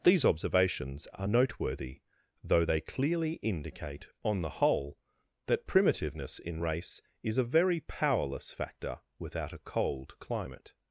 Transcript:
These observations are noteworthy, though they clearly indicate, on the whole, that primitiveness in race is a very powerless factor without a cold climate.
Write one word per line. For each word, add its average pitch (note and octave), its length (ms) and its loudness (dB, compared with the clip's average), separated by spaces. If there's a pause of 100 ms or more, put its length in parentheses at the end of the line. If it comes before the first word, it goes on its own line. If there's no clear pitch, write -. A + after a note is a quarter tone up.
These F3+ 220 6
observations E2+ 880 2
are G2 140 -4
noteworthy, D2 760 0 (400)
though E2+ 220 4
they D#2+ 140 2
clearly D#3+ 560 -2
indicate, D2+ 720 -4 (160)
on G#2 200 0
the D2+ 180 -4
whole, D#2 360 0 (500)
that - 200 0
primitiveness D#2 720 0
in E2 240 -4
race E2 400 -4 (220)
is A2 160 0
a B2 140 -2
very F3 260 2
powerless E2 720 -2
factor - 480 -6 (180)
without D#2 360 -6
a D#2+ 60 -12
cold D2 600 -4
climate. F#2+ 560 -8 (160)